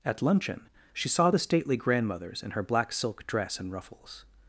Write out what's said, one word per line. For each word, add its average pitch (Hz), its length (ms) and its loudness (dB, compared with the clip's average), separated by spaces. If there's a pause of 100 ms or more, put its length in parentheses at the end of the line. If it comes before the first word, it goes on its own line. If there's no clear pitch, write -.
At - 180 -2
luncheon 175 480 0 (240)
she - 160 -4
saw 175 220 4
the 180 80 4
stately 156 380 2
grandmothers 107 640 0
in 104 100 -8
her 104 120 -4
black 117 280 0
silk - 340 -4
dress 101 340 -2
and 95 120 -6
ruffles. - 540 -14 (220)